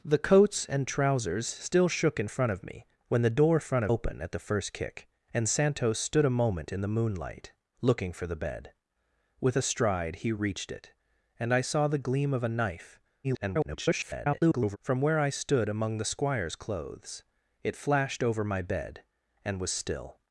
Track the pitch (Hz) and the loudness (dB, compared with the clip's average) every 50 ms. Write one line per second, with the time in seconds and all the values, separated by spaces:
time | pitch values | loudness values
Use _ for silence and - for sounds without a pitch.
0 | _ 156 151 143 - - 196 196 208 208 - - - - 139 139 135 - - - | _ 2 0 0 4 8 8 8 8 8 4 -4 -4 -2 0 0 0 0 0 2
1 | 139 139 139 127 113 87 85 107 117 - - - - - - 180 180 170 - - | 2 2 2 2 0 0 -2 -2 -2 -4 -8 -8 -8 2 4 4 4 4 2 2
2 | - 156 - - 120 101 - - 127 117 98 90 - - - - - _ _ _ | 2 2 2 0 -4 -4 0 0 0 0 0 -2 -6 -12 -14 -14 -16 _ _ _
3 | _ _ 123 120 120 117 113 143 151 160 165 156 - - 131 127 107 98 117 113 | _ _ 2 4 4 4 6 6 6 6 6 2 2 0 0 0 2 2 2 2
4 | - - - 64 78 - - 85 - - 104 101 - - - - 87 - _ - | 2 -2 -2 -2 -8 -6 -6 -8 -4 -2 -2 -2 -2 -4 -6 -6 -8 -8 _ -14
5 | - _ _ _ _ _ - 120 113 104 - - 147 147 143 - 127 113 110 - | -20 _ _ _ _ _ -2 -2 0 0 2 2 2 2 2 2 0 0 0 0
6 | - - - 151 147 135 123 120 120 113 95 82 73 - 92 95 98 101 107 113 | -4 0 2 4 4 4 4 2 2 2 0 -2 -4 -6 -4 -4 -2 0 0 0
7 | 117 113 101 87 69 60 - - - - _ _ _ _ _ _ - 127 120 - | 0 0 -2 -4 -6 -8 -10 -12 -18 -20 _ _ _ _ _ _ 0 2 2 2
8 | 98 90 87 - 90 85 85 78 85 76 62 57 - - _ _ _ _ _ _ | -2 -6 -4 -6 -6 -6 -4 -4 -4 -6 -6 -8 -12 -16 _ _ _ _ _ _
9 | _ _ _ _ _ _ _ _ - 131 123 139 - - - - 127 107 95 90 | _ _ _ _ _ _ _ _ 0 2 2 2 -2 -2 0 0 2 2 2 0
10 | 85 82 87 - - 113 113 101 104 104 92 - - - - - - - _ _ | -2 -4 -6 -4 -4 -4 -2 0 0 -2 -2 -4 -8 -10 -10 -14 -14 -20 _ _
11 | _ _ _ _ _ _ _ _ 131 - 127 127 127 - - 151 147 147 151 147 | _ _ _ _ _ _ _ _ 0 2 2 0 0 0 0 0 2 2 0 -2
12 | 123 127 127 139 143 143 135 123 120 113 113 117 117 101 85 - - - - _ | 0 0 0 0 0 0 0 0 -2 -2 0 0 -2 -2 -2 -8 -14 -20 -20 _
13 | _ _ _ _ - 135 127 - 107 98 92 - - 71 76 - - - 175 - | _ _ _ _ -2 -2 -2 -2 -2 -2 0 0 -2 -2 -4 -2 -2 -2 0 -2
14 | - - - 62 - 147 143 - 165 165 156 127 117 101 98 - _ - 131 127 | -4 -6 -8 -4 -2 -2 0 2 2 2 4 2 0 0 -2 -4 _ -2 0 2
15 | 139 151 160 156 147 139 131 - - - 143 127 107 107 104 110 110 110 110 110 | 2 2 2 2 2 0 -2 -4 -2 0 2 2 2 0 0 -2 -2 -2 -2 -2
16 | 104 - - - 143 139 139 117 90 78 - _ - - 104 85 73 67 - - | -4 -4 -4 -2 -2 0 0 0 -2 -4 -6 _ -6 -6 -6 -6 -6 -8 -12 -14
17 | - - - - _ _ _ _ _ _ _ _ - 113 - - - 147 147 139 | -14 -16 -16 -16 _ _ _ _ _ _ _ _ -6 -6 -6 -4 -2 0 0 0
18 | 135 123 - - 131 117 113 110 104 104 98 95 92 92 98 82 65 53 - - | 0 -2 -4 -2 0 0 0 0 -2 -2 -2 -4 -2 -2 -4 -4 -4 -8 -12 -16
19 | _ _ _ _ _ _ _ _ _ 104 98 92 92 87 - - - - 82 67 | _ _ _ _ _ _ _ _ _ -6 -4 -4 -4 -4 -4 -6 -4 -4 -6 -6
20 | 60 - - _ _ _ | -6 -12 -18 _ _ _